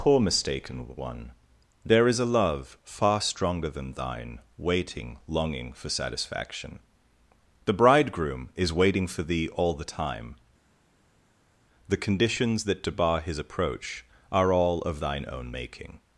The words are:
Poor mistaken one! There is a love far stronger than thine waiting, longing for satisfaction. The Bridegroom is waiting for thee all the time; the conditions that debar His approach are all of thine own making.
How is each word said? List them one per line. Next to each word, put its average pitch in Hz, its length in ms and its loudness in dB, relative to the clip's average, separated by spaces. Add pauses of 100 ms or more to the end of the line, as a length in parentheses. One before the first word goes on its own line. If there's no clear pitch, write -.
Poor 143 140 8
mistaken 67 640 0 (100)
one! 60 360 -10 (540)
There 113 220 8
is 120 120 2
a 120 120 0
love 85 520 2
far 104 380 2
stronger 87 480 -2
than 67 240 -8
thine 60 460 -8 (180)
waiting, 85 680 -2
longing 78 460 -2
for - 160 -12
satisfaction. - 920 -6 (880)
The 101 120 2
Bridegroom 90 800 4
is 87 180 0
waiting 95 320 4
for - 160 -6
thee 80 320 0
all 85 200 2
the 76 200 -8
time; 58 440 -6 (1500)
the 98 160 0
conditions 110 600 2
that 98 180 -2
debar 82 380 0
His 78 180 -6
approach - 720 -6 (240)
are 95 200 4
all 87 300 4
of 78 200 -4
thine 71 300 -4
own 62 220 -10
making. - 500 -12 (180)